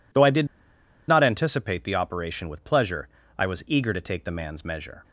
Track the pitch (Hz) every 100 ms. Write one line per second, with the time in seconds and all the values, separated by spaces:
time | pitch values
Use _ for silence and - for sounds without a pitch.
0 | _ 139 139 143 147 _ _ _ _ _
1 | - 160 135 107 160 139 101 87 - 92
2 | 90 87 85 - 82 76 - 147 104 82
3 | - _ _ - 95 90 - 143 117 92
4 | - 90 - 85 80 78 87 80 - -
5 | _